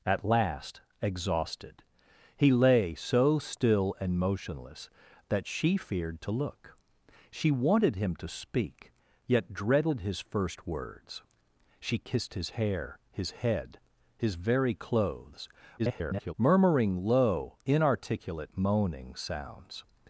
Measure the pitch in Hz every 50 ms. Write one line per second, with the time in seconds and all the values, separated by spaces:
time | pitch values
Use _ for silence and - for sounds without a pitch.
0 | _ 92 95 - - 98 117 117 107 87 73 69 - - - - _ _ _ _
1 | - 104 92 87 - 98 85 80 80 - - _ - 76 - - _ _ _ _
2 | _ _ _ _ _ - _ - 143 143 127 120 127 131 127 117 101 85 85 -
3 | - - - 123 127 147 156 151 - - - _ - 117 110 101 95 95 98 -
4 | 98 90 90 90 90 95 98 92 - - 87 65 64 64 76 - - - _ _
5 | - - - - _ _ 110 101 92 - - - - 165 190 185 - - 104 90
6 | 82 82 82 80 - - 107 123 147 127 - _ - - - _ _ _ _ _
7 | _ - - - - _ - - - 156 143 127 120 156 196 226 220 156 101 92
8 | 104 92 82 - - 82 - - - _ - 123 101 69 - _ - - _ _
9 | _ _ _ _ _ - 120 117 95 - 98 92 101 107 131 147 156 165 147 113
10 | 85 104 92 - - _ - 107 95 87 - - - 90 82 71 62 55 50 52
11 | _ - - - - _ _ _ _ _ _ _ _ _ _ _ - - 123 110
12 | _ - - 117 - - - 98 82 - - - 110 104 98 85 69 64 - _
13 | _ _ _ - 92 - - - - 120 110 82 65 65 - - _ _ _ _
14 | _ _ _ _ 120 110 92 85 87 113 120 131 131 127 113 _ - - 120 113
15 | 104 87 67 62 62 76 - - - - _ - - - - - 113 - - -
16 | 80 73 95 101 - 87 82 - 113 139 180 190 190 180 160 131 113 101 92 90
17 | 90 107 120 131 131 110 92 76 65 62 - _ _ 135 135 156 160 143 120 -
18 | - - 117 - - - 85 80 73 - _ 98 95 98 104 107 104 90 76 67
19 | 67 65 82 - - - 85 76 71 62 58 62 92 - - - - _ _ _
20 | _